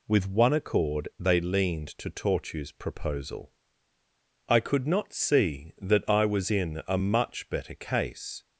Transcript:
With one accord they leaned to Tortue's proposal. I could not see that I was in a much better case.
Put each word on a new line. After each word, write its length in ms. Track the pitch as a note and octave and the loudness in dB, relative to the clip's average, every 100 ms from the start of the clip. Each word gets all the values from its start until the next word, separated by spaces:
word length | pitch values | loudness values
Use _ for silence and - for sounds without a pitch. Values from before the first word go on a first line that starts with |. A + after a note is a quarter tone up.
| - | 2
With 200 | G#2+ F#2+ | 0 2
one 260 | G2 A#2+ | 4 4
accord 560 | D3+ - G2+ D#2 D2+ D2 - | 4 0 0 0 -2 -6 -4
they 220 | F2+ F2+ | 2 2
leaned 500 | F2 G2 F#2+ D#2+ D#2 - | 2 0 0 -2 -6 -8
to 100 | F2+ | -10
Tortue's 640 | - G#2 F2+ - D#2 D2 | -4 0 0 -2 -8 -8
proposal. 800 | _ - - D2+ C#2+ C#2 G#1 - _ _ _ _ _ _ _ _ _ - | _ -8 -4 -4 -4 -6 -10 -12 _ _ _ _ _ _ _ _ _ 2
I 120 | A#2+ | 2
could 280 | - C#3+ C3 | 2 -2 0
not 260 | F#3 - | -2 -2
see 600 | - - C#3+ F#2 C#2 D2+ - | -6 2 4 4 -2 -12 -12
that 260 | F#2+ G#2 - | 2 2 4
I 160 | G#2 G#2+ | 2 4
was 240 | G#2 F2+ | 0 0
in 320 | G#2 F2 D#2 - | 0 0 -4 -2
a 100 | F#2 | 0
much 540 | F#2+ A2+ - - - | 2 0 -2 -8 -6
better 240 | D#2 - | -6 -6
case. 720 | - - B2 C2+ - - - _ | -14 -4 -2 -2 -8 -14 -14 _